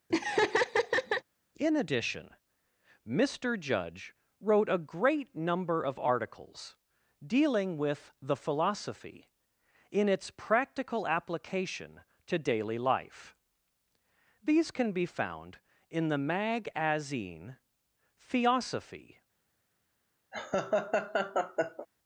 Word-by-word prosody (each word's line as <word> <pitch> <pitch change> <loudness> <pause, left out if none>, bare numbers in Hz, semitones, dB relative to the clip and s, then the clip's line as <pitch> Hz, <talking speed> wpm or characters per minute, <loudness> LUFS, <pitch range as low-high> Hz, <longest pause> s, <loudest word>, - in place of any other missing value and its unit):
In 310 +1 +3
addition, - - -1 0.7
Mister 255 -3 +1
Judge 95 - -3 0.3
wrote 210 +1 +5
a 185 - +3
great 255 - +1
number 170 0 0
of 135 0 -2
articles 125 -2 -2 0.5
dealing 210 - +3
with 145 0 -2
the 140 +1 -1
philosophy 165 +8 -3 0.6
in 205 +1 +3
its 190 -1 +1
practical 230 -2 0
application 165 - -3 0.2
to 180 - 0
daily 110 -4 -1
life; 130 +1 -1 1.1
these 310 +1 +4
can 230 -6 0
be 180 -1 +1
found 85 - -6 0.3
in 165 0 0
the 145 -2 +1
mag 205 +10 -1
azine 135 - -2 0.6
"Theosophy." 245 -1 0
170 Hz, 80 wpm, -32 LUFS, 140-220 Hz, 1.1 s, wrote